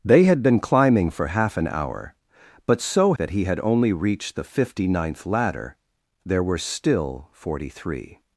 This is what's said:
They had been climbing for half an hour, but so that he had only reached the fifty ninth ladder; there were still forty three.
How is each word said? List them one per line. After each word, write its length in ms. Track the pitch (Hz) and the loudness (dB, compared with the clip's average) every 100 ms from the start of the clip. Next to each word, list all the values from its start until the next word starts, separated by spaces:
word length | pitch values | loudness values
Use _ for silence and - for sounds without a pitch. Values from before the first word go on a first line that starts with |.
They 200 | - 147 | 6 6
had 180 | 185 165 | 6 4
been 180 | 127 117 | 4 2
climbing 520 | - 131 135 117 85 | 2 2 4 4 2
for 160 | - 76 | -2 -4
half 300 | 95 110 - | -2 -2 -2
an 100 | 80 | -4
hour, 480 | 78 69 50 52 _ _ _ - _ | -4 -8 -10 -14 _ _ _ -20 _
but 160 | - 120 | -2 0
so 320 | - 196 196 | 0 2 2
that 180 | 156 80 | 2 -2
he 120 | 98 | -2
had 160 | 92 87 | -2 -2
only 320 | 107 117 120 | 0 2 2
reached 460 | 87 104 101 - - | 0 -2 -2 -6 -10
the 60 | |
fifty 440 | - - 120 - 92 | -6 -4 -4 -2 -2
ninth 380 | 90 80 78 | 0 -2 -6
ladder; 500 | 90 110 113 67 60 - _ _ _ _ | -4 -2 -2 -4 -12 -16 _ _ _ _
there 180 | 90 92 | -4 -2
were 160 | 90 87 | 0 -4
still 680 | - - 156 113 71 65 71 | -6 -4 0 0 -2 -8 -16
forty 360 | _ 85 73 71 | _ -8 -8 -10
three. 520 | - 90 69 - - _ | -10 -8 -8 -10 -20 _